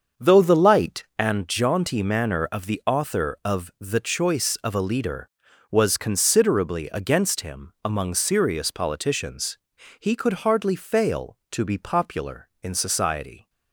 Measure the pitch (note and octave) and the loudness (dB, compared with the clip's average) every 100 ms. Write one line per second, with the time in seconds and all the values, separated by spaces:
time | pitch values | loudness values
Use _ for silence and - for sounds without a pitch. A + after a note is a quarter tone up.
0 | _ _ B2 G3 F3 D#3+ F#3+ G3+ F2 - | _ _ 6 6 8 6 8 6 2 -6
1 | - - A2 G#2 F2+ - B2 F3+ E3+ A#2+ | -12 -2 0 0 -4 -2 0 0 -2 -2
2 | G2 A2 A#2 E2+ D#2+ G#2 F#2 G#2+ - C3+ | 0 0 0 -2 -2 -6 -4 -4 0 -2
3 | D3 G2+ D2+ C#2+ G2+ G2 F2 _ G2 A2+ | -2 -4 -4 -4 -4 -4 -6 _ -4 -4
4 | - - F3 D3+ - - A2+ G2+ F#2+ B2 | -2 -2 0 0 -2 -4 -4 -2 -2 -2
5 | G2+ C2 - _ _ _ _ G#2+ G#2+ - | -4 -8 -12 _ _ _ _ 4 4 2
6 | A2+ G2 - G#3+ A3+ A#2 E2+ E2+ D2+ - | -2 0 4 4 4 2 0 -4 -6 -8
7 | F#2+ D#3+ G3 - E2 C#2 C#2+ _ G#2+ G#2 | 0 0 0 -4 -8 -14 -18 _ -4 -2
8 | F#2 F2+ - G3+ D3+ D#2+ - - E2+ D2+ | -2 -2 0 0 0 0 -4 -4 -4 -2
9 | C#3+ C#3 D#2 B1+ - - _ _ - - | -2 -4 -6 -8 -10 -10 _ _ -20 -6
10 | G3+ A#3 A#3+ F#3+ A3 A3 G3 F#3 - A3 | -4 -2 -2 -2 0 0 0 -4 -2 0
11 | G3+ D2+ B1+ _ _ - G2+ G2+ - E3+ | 0 -2 -8 _ _ -4 -2 -2 0 -2
12 | E3+ E2+ C#2 B1+ - _ F#2 F2+ F#2+ - | -2 -6 -8 -12 -20 _ -6 -4 -2 0
13 | F2 D#2 B1+ A#1 _ _ _ | 0 -2 -8 -16 _ _ _